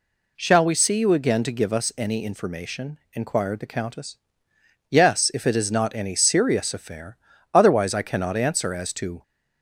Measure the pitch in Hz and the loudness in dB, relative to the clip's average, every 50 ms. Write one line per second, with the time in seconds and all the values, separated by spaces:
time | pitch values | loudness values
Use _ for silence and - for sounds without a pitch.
0 | _ _ _ _ _ _ _ - - - 180 170 165 165 160 - - - 208 220 | _ _ _ _ _ _ _ -10 2 6 6 6 6 4 2 2 0 0 0 0
1 | 226 208 180 151 131 139 110 113 117 - 120 113 113 95 110 113 - - - - | 4 4 2 4 4 2 2 2 0 -2 0 -2 0 0 0 -2 -2 -4 -6 -6
2 | 117 104 110 110 95 104 98 - - 90 87 82 87 - - - 131 143 151 _ | -4 -4 -4 -4 -4 -6 -8 -6 -8 -8 -8 -8 -10 -10 -10 -10 -10 -12 -12 _
3 | _ _ _ 117 113 - - 113 101 98 104 104 - - - 127 113 113 - - | _ _ _ -10 -8 -2 -2 -2 0 0 -4 -6 -10 -8 -6 -6 -6 -6 -10 -12
4 | 143 - - _ _ _ _ _ _ _ _ _ _ _ _ _ _ _ - 147 | -14 -14 -16 _ _ _ _ _ _ _ _ _ _ _ _ _ _ _ 4 6
5 | 180 156 110 - - - - 131 - 135 110 113 104 98 107 113 113 110 - 113 | 6 6 4 0 -4 -2 -4 0 -2 0 0 0 -2 0 0 0 0 0 -2 -6
6 | 101 98 92 - - - - 170 240 262 139 98 - - - 95 - - 85 78 | -6 -6 -2 0 2 2 4 2 2 2 0 -2 -2 -6 -10 -10 -12 -14 -14 -14
7 | 82 87 113 _ _ _ _ _ _ _ - 170 208 208 139 110 98 95 104 104 | -14 -16 -18 _ _ _ _ _ _ _ 4 6 6 6 6 4 0 0 -2 -4
8 | 101 - - 98 92 90 95 107 120 143 165 - - 92 87 90 90 - - - | -4 -2 -4 -2 -2 -2 -2 -2 -2 -2 -2 -2 -4 -4 -6 -6 -6 -8 -8 -6
9 | 101 90 87 85 _ _ _ _ _ _ _ _ | -8 -8 -8 -10 _ _ _ _ _ _ _ _